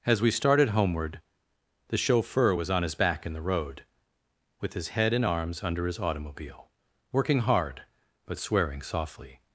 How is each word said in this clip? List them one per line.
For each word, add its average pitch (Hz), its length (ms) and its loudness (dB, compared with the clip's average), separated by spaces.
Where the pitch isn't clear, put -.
As 117 160 4
we 110 120 4
started 143 380 4
homeward, 85 520 0
the 113 80 -2
chauffeur 117 580 2
was 85 160 -2
on 92 140 2
his 78 120 -4
back 85 320 0
in 82 80 -6
the 80 80 -8
road, 80 440 -2
with - 140 -6
his 87 140 -6
head 110 220 0
and 123 140 0
arms 85 400 -2
under 87 220 -2
his 87 140 -4
automobile, 76 720 -6
working 135 260 2
hard, 95 440 0
but 87 120 -6
swearing 76 440 0
softly. - 580 -8